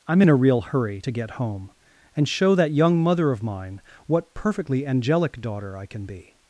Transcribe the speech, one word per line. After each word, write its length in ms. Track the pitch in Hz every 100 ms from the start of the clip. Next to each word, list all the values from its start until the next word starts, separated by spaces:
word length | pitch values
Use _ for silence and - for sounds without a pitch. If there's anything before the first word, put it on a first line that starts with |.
| -
I'm 140 | 175
in 80 | 185
a 60 |
real 280 | 139 131 123
hurry 400 | - 139 110 101
to 120 | 131
get 200 | 117 113
home, 400 | - 117 98 98 _ _ _ _
and 120 | - 143
show 280 | - 190
that 160 | 190 156
young 300 | 147 165 170
mother 300 | 165 175 151
of 120 | 117
mine 380 | 113 98 92 98 - -
what 280 | - 165 -
perfectly 520 | - 214 202 156 131
angelic 560 | 139 131 117 165 160 120
daughter 340 | 113 104 101 95
I 80 |
can 200 | 98 107
be." 320 | 98 95 - _